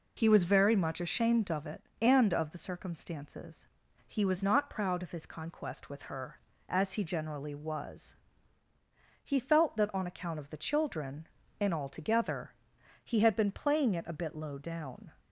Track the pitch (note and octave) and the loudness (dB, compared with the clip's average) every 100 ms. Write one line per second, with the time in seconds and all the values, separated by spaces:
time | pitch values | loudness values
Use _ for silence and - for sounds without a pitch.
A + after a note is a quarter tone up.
0 | _ - A3 G#3+ E3+ G3 G3+ G#3+ E3 - | _ 0 6 6 6 4 6 4 0 -2
1 | F3 - A#3 A#3 G#3 D3+ D3+ - _ _ | -4 0 2 2 0 -4 -4 -12 _ _
2 | A#3 C4+ A3 F3+ D#3 - - F3 F3+ E3 | 4 6 6 2 -2 -6 -8 -6 -6 -8
3 | - D#3 C#3+ - - - - _ _ _ | -8 -8 -8 -12 -12 -14 -20 _ _ _
4 | _ - G3 F#3 G3 A#3 - - G3 F3+ | _ 0 0 2 4 2 0 -4 -2 -2
5 | E3+ E3+ - - D#3+ - C3+ C3+ - C#3+ | -4 -8 -10 -10 -10 -8 -8 -8 -10 -12
6 | - C#3 C3 - _ _ - F#3 G3 - | -8 -8 -8 -12 _ _ -4 -2 0 -2
7 | E3+ E3+ D#3 D3 D3 D3 D#3 D#3 B2 D#3 | -2 -2 -4 -6 -6 -6 -4 -4 -6 -12
8 | - - _ _ _ _ _ _ _ _ | -16 -20 _ _ _ _ _ _ _ _
9 | _ _ - C#4 - D4+ D#4+ G#3+ G#3 F#3+ | _ _ -2 -2 4 4 4 2 0 0
10 | F3+ - F3 D#3 D3 D3+ - D4 D#4 D#3+ | -4 -6 -6 -6 -6 -8 0 0 0 -2
11 | C3+ D3 D#3+ _ _ _ G3+ E3 C#3 - | -6 -8 -12 _ _ _ -2 0 -4 -6
12 | D3+ A#3 A3+ C3+ - _ _ _ - - | 0 0 0 -4 -8 _ _ _ -20 -20
13 | - A3+ A3+ A3 G3+ - D4 D4+ C4 F3 | -2 4 4 4 0 0 0 2 2 0
14 | - D3+ E3 D3+ D#3 C#3 D#3+ E3 D3 B2 | -4 -4 -4 -4 -6 -6 -6 -6 -8 -10
15 | - - _ | -16 -20 _